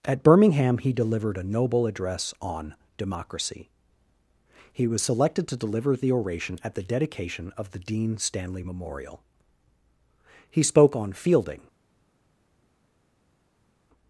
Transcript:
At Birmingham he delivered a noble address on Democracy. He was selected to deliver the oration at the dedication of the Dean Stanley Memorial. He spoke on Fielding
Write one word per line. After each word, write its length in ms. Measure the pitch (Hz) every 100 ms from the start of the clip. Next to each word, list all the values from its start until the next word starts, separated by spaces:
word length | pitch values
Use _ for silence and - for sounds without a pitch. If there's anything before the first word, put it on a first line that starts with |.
At 200 | - 139
Birmingham 560 | 156 175 214 143 127 123
he 140 | 135
delivered 440 | 123 113 110 110 95
a 60 |
noble 420 | 92 113 123 120
address 480 | 117 101 92 90 - -
on 320 | 92 80 76 - _ -
Democracy. 720 | 98 92 - - - - - _ _ _ _ _ _ _ _ - -
He 140 | - 120
was 160 | 113
selected 440 | - 117 156 - 160
to 80 | 123
deliver 380 | 110 110 135
the 160 | 127 131
oration 460 | 127 95 85 - 92
at 100 | 110
the 100 | -
dedication 680 | 92 120 156 - 87 - 85
of 140 | - 104
the 100 | 101
Dean 380 | 90 110 113 107
Stanley 460 | - 101 92 92
Memorial. 600 | 92 90 82 69 65 - _ _ _ _ _ _ _ _ _ _ _ - _
He 120 | 160
spoke 320 | 151 160 147 120
on 160 | 101
Fielding 500 | 92 175 165 78 73 - _ _ _ _ _ _ _ _ _ _ _ _ _ _ _ _ _ _ _ _ _ _ _